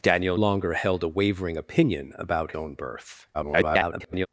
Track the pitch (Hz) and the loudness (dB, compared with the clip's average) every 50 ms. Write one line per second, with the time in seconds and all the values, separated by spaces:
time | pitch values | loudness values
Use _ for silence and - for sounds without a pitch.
0 | - 101 87 90 92 92 90 98 107 104 98 98 95 87 80 - - 101 92 87 | 4 4 4 4 2 2 2 2 2 2 2 2 0 -2 -2 0 0 0 0 0
1 | 87 82 80 98 101 101 101 92 95 87 82 78 - - - - 165 131 87 71 | -2 -2 0 2 2 2 2 0 -4 -4 -4 -6 -8 0 2 4 4 4 2 -2
2 | 69 65 - - 85 87 87 80 80 76 - 78 78 76 71 - 73 62 58 - | -6 -10 -10 -10 -4 -2 -2 -2 -2 -4 -6 -8 -8 -8 -8 -10 -10 -10 -10 -12
3 | - - - - - _ _ 76 76 73 76 82 - 80 - 98 85 87 - - | -16 -18 -20 -20 -20 _ _ -6 -4 0 2 2 2 4 2 2 2 2 -2 -6
4 | - _ - 92 92 _ | -10 _ -4 -4 -2 _